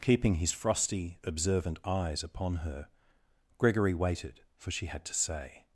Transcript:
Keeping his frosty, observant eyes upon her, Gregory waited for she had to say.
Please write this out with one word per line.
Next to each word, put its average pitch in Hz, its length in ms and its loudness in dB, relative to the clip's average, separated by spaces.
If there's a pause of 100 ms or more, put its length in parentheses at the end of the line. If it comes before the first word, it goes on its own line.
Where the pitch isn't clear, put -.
Keeping 123 340 4
his 82 160 0
frosty, 92 720 -2
observant 85 640 0
eyes 87 380 -2
upon 87 440 -4
her, 73 200 -8 (720)
Gregory 107 340 4
waited 87 480 -2 (160)
for - 140 -8
she - 160 -6
had 73 180 -8
to - 80 -8
say. - 520 -6 (100)